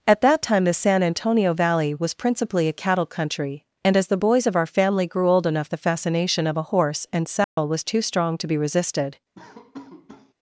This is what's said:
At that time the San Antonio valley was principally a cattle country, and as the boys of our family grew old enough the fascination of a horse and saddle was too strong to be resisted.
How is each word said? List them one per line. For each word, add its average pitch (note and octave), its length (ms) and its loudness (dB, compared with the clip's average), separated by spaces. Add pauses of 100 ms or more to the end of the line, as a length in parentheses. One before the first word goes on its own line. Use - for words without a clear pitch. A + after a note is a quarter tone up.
At G#3+ 140 6
that D4 200 4
time G3 220 2
the F3 100 2
San F#3+ 300 2
Antonio F#3+ 500 0
valley E3 400 0
was E3 220 -4
principally A3 520 -2
a D#3 60 -2
cattle F#3 320 -2
country, D3 600 -6 (200)
and F#3+ 100 4
as F#3+ 120 2
the G3 100 0
boys A3+ 320 2
of F3+ 80 -2
our E3 100 2
family F#3+ 400 0
grew F3+ 240 0
old F3+ 160 4
enough D#3 220 -2
the D#3+ 100 -6
fascination E3+ 720 -2
of D3+ 80 -2
a D#3+ 160 -6
horse D#3 400 0
and E3 160 -2
saddle D#3+ 400 -2
was D#3+ 160 -2
too A3 180 -2
strong E3 360 -2
to E3+ 100 -8
be D#3 100 0
resisted. D3 640 -2 (1300)